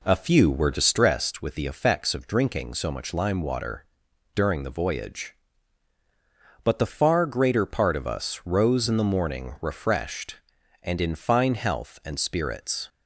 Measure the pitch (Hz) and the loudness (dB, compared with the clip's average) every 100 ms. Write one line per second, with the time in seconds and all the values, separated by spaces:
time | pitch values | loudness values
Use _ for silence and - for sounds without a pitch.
0 | - 92 - 170 85 67 73 69 - - | 2 0 4 6 6 4 0 2 0 4
1 | 113 65 - - 76 78 69 - 127 101 | 2 2 -6 -6 -8 -6 -6 0 0 0
2 | - 71 - 110 135 80 62 - 82 65 | -2 -6 -2 0 0 -2 -8 -6 -4 -4
3 | - 85 101 95 76 64 58 - _ _ | -4 -2 0 -2 -2 -4 -6 -10 _ _
4 | _ _ _ - 101 80 67 67 87 67 | _ _ _ 0 2 0 -4 -2 -2 -2
5 | 52 - - _ _ _ _ _ _ _ | -6 -12 -14 _ _ _ _ _ _ _
6 | _ _ _ _ - _ - - 113 - | _ _ _ _ -20 _ -2 0 -2 2
7 | 151 165 165 123 131 117 98 - 98 76 | 4 4 2 2 2 2 0 2 2 2
8 | 62 55 - - 87 92 113 127 113 113 | -4 -6 -6 -10 0 2 4 2 0 0
9 | 104 95 82 65 65 67 80 - - 104 | 2 2 0 -4 -8 -6 -6 -4 0 0
10 | - - - - _ _ _ _ 85 87 | -2 -10 -12 -16 _ _ _ _ -6 -2
11 | 85 78 - 117 131 117 113 64 - - | 0 -2 2 2 2 0 -2 -4 -6 -14
12 | - 73 - 87 73 53 - - - _ | -10 -6 -4 -4 -4 -6 -8 -10 -10 _